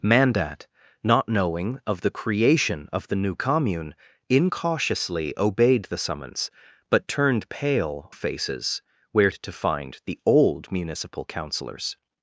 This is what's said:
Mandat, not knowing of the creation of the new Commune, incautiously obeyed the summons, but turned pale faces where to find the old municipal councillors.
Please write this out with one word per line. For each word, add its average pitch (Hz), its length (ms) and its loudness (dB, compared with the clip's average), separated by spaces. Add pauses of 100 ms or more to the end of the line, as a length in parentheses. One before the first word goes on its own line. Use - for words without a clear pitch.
Mandat, 107 640 2 (380)
not 117 260 4
knowing 98 560 0
of 95 160 -2
the 104 80 0
creation 107 840 0
of - 160 -4
the 101 80 -2
new 98 200 0
Commune, 104 580 -2 (360)
incautiously 131 1080 0
obeyed 107 480 2
the - 120 -6
summons, - 520 -8 (400)
but - 180 2
turned 135 420 0
pale 80 600 -2
faces - 720 -6 (300)
where 101 200 6
to - 200 -12
find 73 540 -4
the - 180 -6
old 104 480 4
municipal 82 540 -6
councillors. 71 680 -8 (280)